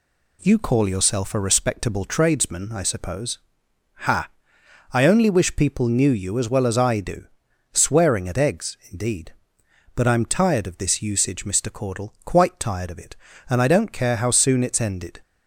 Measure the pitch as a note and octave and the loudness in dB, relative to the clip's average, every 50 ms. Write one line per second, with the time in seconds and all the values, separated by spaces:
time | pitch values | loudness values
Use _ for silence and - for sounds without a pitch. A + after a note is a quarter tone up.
0 | _ _ _ _ _ _ _ _ - F3+ A3 G#3+ - - C3 A2+ G#2+ G2 F#2 F#2+ | _ _ _ _ _ _ _ _ 2 2 2 4 2 0 2 2 2 0 0 0
1 | - - - G2+ F#2+ - - A2 G2 F#2+ - - - B2+ - - - A#2+ F#2+ G2+ | 0 0 0 -2 -4 -4 -4 -4 0 0 0 0 0 -2 -6 -4 -6 -4 -4 -4
2 | F#2+ - - - D#3+ E3 D#3 B2 - - F2 F2 G2 G#2+ A#2 G2+ F2+ - - - | -6 -4 0 0 2 2 2 0 -2 -4 -4 -10 -8 -8 -8 -6 -6 -6 -6 -6
3 | - F#2+ E2+ F#2 A#2+ A#2 - _ _ _ _ _ _ _ _ _ _ _ _ - | -8 -8 -8 -8 -8 -8 -10 _ _ _ _ _ _ _ _ _ _ _ _ -6
4 | - - A#2 E2+ - - _ _ _ _ _ _ _ _ - - _ - - B2+ | -2 -2 -2 -2 -4 -8 _ _ _ _ _ _ _ _ -20 -20 _ -4 0 4
5 | C3 D#3 G#3 A#3 A3+ G#3+ F3 F#3 E3 - - - D3 C#3 - - B2+ A#2+ A#2 A#2+ | 4 6 6 6 4 4 4 2 2 2 0 0 0 0 2 0 0 0 2 4
6 | C#3 C#3+ B2+ G2+ F#2 F#2 G2+ B2+ B2+ G#2 B2+ C3+ B2+ A#2+ G#2+ A#2+ B2+ B2 A#2 G#2 | 4 4 2 0 -2 -4 -4 -4 -2 0 0 0 2 2 2 2 2 2 0 -2
7 | F2+ - E2+ - - _ _ _ _ _ _ _ _ _ _ - - - C3 D#3+ | -4 -6 -10 -10 -14 _ _ _ _ _ _ _ _ _ _ 0 0 2 4 4
8 | F3 D#3 A#2+ G2 F2+ F2+ F2+ B2+ D3 C#3+ F2+ D#2+ - - - _ _ - - F2 | 4 4 2 2 -2 -4 -2 0 0 0 -2 -4 -10 -12 -12 _ _ -18 -12 -6
9 | G2+ A#2+ A2 D#2+ D#2+ - - _ _ _ _ _ _ _ _ _ _ - _ - | -6 -6 -6 -6 -10 -16 -20 _ _ _ _ _ _ _ _ _ _ -10 _ 0
10 | A#2+ A#2+ A#2+ A#2 A2+ - - - F#3 F#3 D#3+ A2+ F#2 F#2+ E2+ - G2 E2+ - - | 2 2 2 2 2 0 0 2 2 2 2 0 -2 -4 -8 -6 -4 -4 -4 -4
11 | A2+ G#2+ G2+ F#2+ - - F#2 - - G#2 G2 - - G#2+ - - A2 G2 F#2 G2 | -4 -4 -2 -2 -2 -4 -4 -8 -8 -4 -4 -4 -4 -4 -10 -8 -8 -8 -8 -10
12 | G2 G#2+ _ _ _ - - F3 F3+ - _ _ - A#2 F#2+ F2+ F2+ F2 E2+ F2 | -10 -12 _ _ _ 2 4 4 4 4 _ _ -6 -4 -4 -4 -6 -8 -10 -14
13 | - - - - - - - - _ - A#2+ A#2+ B2 C3 E3 G3+ A3+ - - - | -16 -18 -20 -20 -20 -20 -20 -20 _ -2 0 2 4 4 4 2 2 -2 -4 -2
14 | B2+ A#2+ A#2+ G#2+ B2 B2 A#2 - - C3+ C3 B2+ B2 B2 - - A#2+ G#2 F#2+ F2+ | -2 -2 0 0 0 0 2 2 2 2 2 2 0 -2 -2 -2 -2 -2 -4 -6
15 | F2 E2+ _ - _ _ _ _ _ | -10 -12 _ -18 _ _ _ _ _